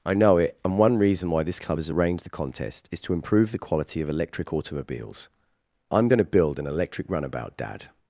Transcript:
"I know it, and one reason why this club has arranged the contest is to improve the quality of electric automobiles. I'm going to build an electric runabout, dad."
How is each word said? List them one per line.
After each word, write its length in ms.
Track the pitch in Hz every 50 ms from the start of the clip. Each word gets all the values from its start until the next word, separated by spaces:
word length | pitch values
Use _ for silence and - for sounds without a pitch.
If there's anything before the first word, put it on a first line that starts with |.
| _
"I 80 | 87 98
know 240 | 101 107 104 92
it, 200 | 85 85 80 - _ -
and 120 | 95 95
one 200 | 101 107 113 123
reason 320 | 110 101 98 98 85 90 87
why 140 | 82 80 80
this 160 | 80 82 -
club 200 | - - 80
has 120 | 80 78
arranged 360 | 78 80 85 87 87 87 85 -
the 60 | -
contest 580 | - - 78 67 65 - - 55 - - _ -
is 80 | - -
to 120 | - - 90
improve 380 | 85 - - 107 104 113 110
the 60 | 113
quality 440 | - - - 82 76 76 - - 80
of 80 | 78 73
electric 440 | 76 80 85 - - - 85 - 82
automobiles. 760 | 78 73 - 78 73 65 - 65 58 55 52 50 - - - _ _ _ _ _ _ _ _ _ _ _ _
I'm 200 | - 104 117
going 100 | 117 123
to 80 | 113 95
build 340 | - - 95 82 76 71 73
an 80 | 71
electric 420 | 71 71 82 85 - - - - -
runabout, 460 | 92 78 73 65 64 64 57 50 _
dad." 340 | - 60 52 50 - - - _ _ _